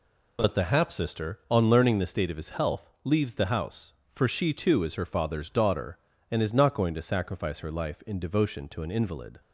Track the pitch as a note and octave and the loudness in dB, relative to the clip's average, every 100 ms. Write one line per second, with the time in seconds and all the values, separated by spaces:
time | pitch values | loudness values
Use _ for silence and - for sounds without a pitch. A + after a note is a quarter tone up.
0 | _ _ _ - G#2+ - E2+ C#3+ E3+ - | _ _ _ 0 2 2 2 2 0 -2
1 | E2+ - D#2+ G2+ _ A#2 A2+ A#2+ B2 G#2+ | -4 -4 -8 -8 _ 4 6 6 6 2
2 | F2+ - F2+ D#2 - - C3+ D2 _ _ | 0 0 -2 -4 -8 -2 -2 -2 _ _
3 | B2+ D#3 C3 - F#2+ A#2 - - - _ | 0 0 0 -2 0 0 -2 -8 -14 _
4 | _ - A#2 - E3+ C#3+ - C3 D#2+ - | _ -2 0 2 -2 0 2 2 2 -4
5 | F2 F#2 D#2 D#2 D#2 - G#2+ D#2+ A#1+ - | -4 -2 -2 -4 -2 2 2 0 -6 -14
6 | _ _ _ A#2 G#2+ A#2+ C#3+ - F2+ D#2+ | _ _ _ -2 2 4 4 2 -2 -2
7 | - F#2+ F2 - D#2+ C#2+ D#2+ D#2+ D#2 D2 | -2 -4 -2 -6 -6 -6 -6 -4 -6 -8
8 | - F#2+ E2+ G#2 G#2+ - C#2 - D#2+ A2 | -8 -6 -2 0 0 -2 -10 -8 -4 -2
9 | G#2 D2+ A1+ A#1+ _ | -2 -4 -12 -18 _